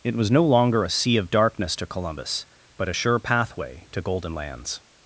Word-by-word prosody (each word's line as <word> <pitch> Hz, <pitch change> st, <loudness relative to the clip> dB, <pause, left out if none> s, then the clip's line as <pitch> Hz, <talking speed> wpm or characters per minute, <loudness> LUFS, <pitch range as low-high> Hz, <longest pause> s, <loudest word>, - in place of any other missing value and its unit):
It 120 Hz, -1 st, -2 dB
was 115 Hz, -2 st, 0 dB
no 145 Hz, +6 st, +7 dB
longer 120 Hz, -6 st, +5 dB
a 95 Hz, -, -2 dB
Sea 115 Hz, +6 st, +3 dB
of 90 Hz, -5 st, -3 dB
Darkness 110 Hz, 0 st, +2 dB
to -, -, -6 dB
Columbus, 80 Hz, -7 st, -5 dB, 0.3 s
but -, -, -3 dB
a -, -, -4 dB
sure 120 Hz, 0 st, +2 dB
pathway 120 Hz, -, -3 dB
to -, -, -6 dB
golden 90 Hz, -3 st, -5 dB
lands. 75 Hz, -5 st, -7 dB
110 Hz, 200 wpm, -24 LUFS, 85-120 Hz, 0.3 s, no